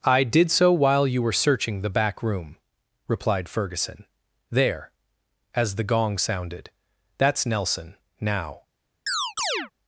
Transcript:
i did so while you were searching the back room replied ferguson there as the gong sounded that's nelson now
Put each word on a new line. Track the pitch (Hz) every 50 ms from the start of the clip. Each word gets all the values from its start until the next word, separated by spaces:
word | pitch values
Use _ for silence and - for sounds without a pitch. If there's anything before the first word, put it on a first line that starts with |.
| -
i | 135 127 131 139
did | 120 110 160 175 165
so | - - 180 180
while | 180 160 139 135 139 139 143
you | 135 127 127
were | 117 117
searching | 101 - - 147 135 117 - - 104 98
the | 95 104
back | 92 113 107 104 - - -
room | 113 104 92 82 76 76 _ _ _ _ _ _ _ _ _ _
replied | - 120 - - 113 101 95 90
ferguson | - - 113 101 90 90 82 - - - - - _ _ _ _ _ _ _ _ _
there | 113 123 135 113 87 76 - - _ _ _ _ _ _ _ _ _ _ _ _ -
as | 123 120 104 95
the | 107
gong | 110 101 117 113 113 107 104 95
sounded | - - 101 92 90 85 87 85 - - _ _ _ _ _ _ _ _ _
that's | - 135 143 143 - -
nelson | 120 113 104 98 - - 90 82 80 - _ _ _ _ _
now | 107 104 104 98 85 76 - - _ _ _ _ _ _ _ _ _ - - - 1077 960 855 - - 719 523 392 285 - _ _ _